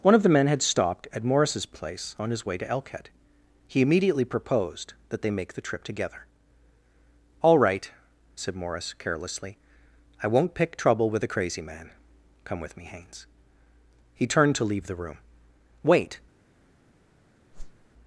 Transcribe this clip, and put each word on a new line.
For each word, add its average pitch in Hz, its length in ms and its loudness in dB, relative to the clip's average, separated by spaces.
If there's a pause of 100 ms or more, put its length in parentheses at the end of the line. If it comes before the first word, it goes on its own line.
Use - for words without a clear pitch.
One 202 140 8
of 208 80 4
the 208 60 6
men 143 180 6
had 143 160 0
stopped - 500 -2
at 110 100 -6
Morris's 131 440 0
place - 500 -14
on 110 140 -6
his 113 140 -6
way 92 120 -4
to 101 100 -8
Elkhead. - 420 -8 (580)
He 135 140 0
immediately 156 440 4
proposed 107 720 -4 (140)
that 110 120 -6
they 110 80 -2
make 95 240 -4
the - 80 -10
trip - 240 -10
together. 101 440 -8 (1120)
"All 165 160 6
right," 98 340 2 (440)
said - 200 -8
Morris 87 380 -8
carelessly. 90 640 -8 (680)
"I 110 40 -2
won't 139 260 2
pick - 240 -2
trouble 113 320 2
with 107 140 -2
a 113 100 -6
crazy 90 300 -4
man. 80 300 -18 (520)
Come 90 160 -8
with 78 160 -12
me, 85 80 -18
Haines." - 400 -18 (880)
He 127 140 -2
turned 143 300 4
to 120 80 0
leave 101 200 -4
the 95 100 -8
room. 85 220 -12 (680)
"Wait!" 143 380 2 (1900)